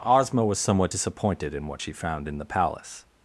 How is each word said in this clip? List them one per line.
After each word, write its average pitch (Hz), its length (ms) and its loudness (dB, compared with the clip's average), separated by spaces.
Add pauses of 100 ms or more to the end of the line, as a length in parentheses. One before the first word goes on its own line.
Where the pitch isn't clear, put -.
Ozma 127 400 4
was 104 140 2
somewhat 95 340 4
disappointed 90 640 -2
in 73 140 -6
what 71 160 -10
she 78 140 -10
found 76 340 -6
in 73 100 -6
the 73 80 -8
palace. - 600 -4 (180)